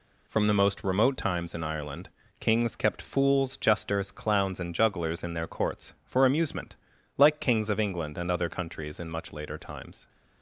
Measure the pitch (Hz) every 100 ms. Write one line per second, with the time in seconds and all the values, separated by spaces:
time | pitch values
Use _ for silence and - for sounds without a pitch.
0 | _ _ _ 110 107 101 101 - 95 95
1 | 123 131 101 87 85 85 80 78 73 73
2 | 95 _ _ _ - 113 117 - 107 -
3 | - 135 139 139 135 - - 107 - 101
4 | 95 - 110 104 98 90 87 85 113 90
5 | 82 82 87 82 82 - 90 - - -
6 | _ 127 131 147 165 - - - _ _
7 | _ - 147 - - 113 107 101 104 85
8 | 78 76 87 87 85 - 85 - 76 78
9 | 82 82 - 76 76 76 - 73 - -
10 | - _ _ _